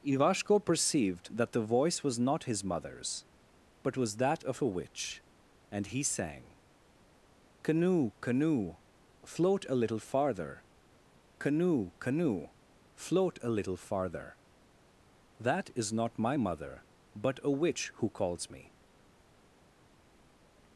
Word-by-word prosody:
Ivashko 190 +9 +4
perceived 95 - +3
that 120 0 +1
the 120 - +1
voice 120 +10 +3
was 140 -5 0
not 135 +6 +1
his 110 -6 -1
mother's, 85 -4 -4 0.6
but - - -1
was 115 -5 0
that 135 +6 +2
of 130 -3 -5
a - - +3
witch, - - -5 0.5
and 100 -1 -4
he 125 +6 -3
sang: 80 - -2 1.1
Canoe, 165 - +4
canoe, 125 - +1 0.5
float 190 +4 +2
a 130 - +1
little 110 -2 +1
farther, 115 - -1 0.8
Canoe, 150 - +2
canoe, 130 - 0 0.4
float 180 0 +1
a 120 - -3
little 95 -5 -1
farther; 95 -1 -5 1.0
That - - 0
is 110 -3 -1
not 115 +1 -1
my 110 +1 +2
mother, - - -3 0.3
but 125 +5 -1
a 145 - +2
witch 140 +5 +1
who - - -1
calls 85 -2 -3
me. - - -18
120 Hz, 120 wpm, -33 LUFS, 100-150 Hz, 1.1 s, Ivashko